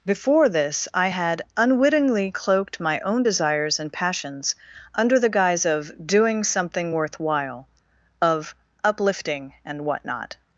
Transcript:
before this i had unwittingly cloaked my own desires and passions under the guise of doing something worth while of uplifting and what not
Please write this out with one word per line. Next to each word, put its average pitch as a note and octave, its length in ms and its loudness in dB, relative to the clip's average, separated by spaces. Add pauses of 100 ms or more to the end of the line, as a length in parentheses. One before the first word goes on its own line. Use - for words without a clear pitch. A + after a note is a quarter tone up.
before C4+ 460 4
this D3+ 460 -2
i F#3 140 2
had F3 340 -2 (160)
unwittingly B3+ 760 4
cloaked G3 480 -2
my D#3 220 -2
own A#3+ 240 0
desires D3+ 580 0
and D3+ 100 -8
passions C#3+ 640 -6 (400)
under B3 240 4
the A3+ 120 2
guise F3+ 340 2
of D3+ 260 -2 (160)
doing G#3+ 380 2
something F3 500 -4
worth D#3 260 -4
while C#3 480 -4 (520)
of D#3+ 360 0 (280)
uplifting F#3 680 -2 (100)
and D3 220 -8
what C#3+ 180 -2
not A#2+ 320 -8 (220)